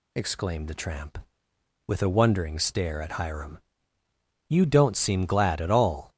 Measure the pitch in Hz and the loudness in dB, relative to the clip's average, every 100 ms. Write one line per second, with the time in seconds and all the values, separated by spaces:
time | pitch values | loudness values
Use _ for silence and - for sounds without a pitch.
0 | _ 127 107 - 98 80 78 78 - 76 | _ -8 -6 -6 -4 -4 -6 -8 -8 -8
1 | 76 - - _ _ _ _ _ - 98 | -10 -14 -16 _ _ _ _ _ -6 -2
2 | 95 98 113 95 80 78 - - 87 76 | 0 4 4 2 -2 -6 -6 -4 -4 -4
3 | 78 - 82 76 76 85 _ _ _ _ | -8 -6 -6 -8 -12 -16 _ _ _ _
4 | _ _ _ _ _ 165 170 143 139 95 | _ _ _ _ _ 2 6 6 4 2
5 | - 95 90 101 98 80 82 113 104 76 | 0 0 2 2 2 0 2 4 4 0
6 | - | -12